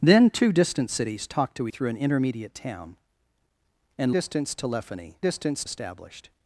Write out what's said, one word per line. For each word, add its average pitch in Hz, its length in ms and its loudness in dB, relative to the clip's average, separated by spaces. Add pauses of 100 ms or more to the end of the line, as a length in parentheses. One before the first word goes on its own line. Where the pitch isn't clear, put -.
Then 214 280 8
two 233 220 2
distant 165 380 0
cities 107 380 -6
talked - 300 -4
to 123 100 -4
through 120 220 -4
an 120 80 -4
intermediate 131 580 -2
town, 90 420 -12 (1000)
and 127 180 0
distance 143 440 -2
telephony 104 680 -8
distance 151 440 -4
established. - 640 -14 (160)